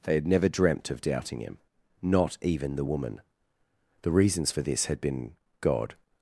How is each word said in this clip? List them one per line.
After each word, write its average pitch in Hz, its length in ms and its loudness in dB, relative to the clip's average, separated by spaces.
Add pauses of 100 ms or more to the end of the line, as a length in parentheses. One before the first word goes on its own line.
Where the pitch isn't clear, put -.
They 82 120 0
had 76 120 0
never 92 220 4
dreamt 85 400 2
of 65 120 -8
doubting 64 400 -4
him - 180 -12 (420)
not 90 400 2
even 69 340 -2
the 71 100 -4
Woman. 69 380 -4 (800)
The 85 80 0
reasons 87 400 4
for - 120 -4
this 69 240 -2
had - 160 -4
been 64 300 -4 (300)
God. 58 340 -2 (260)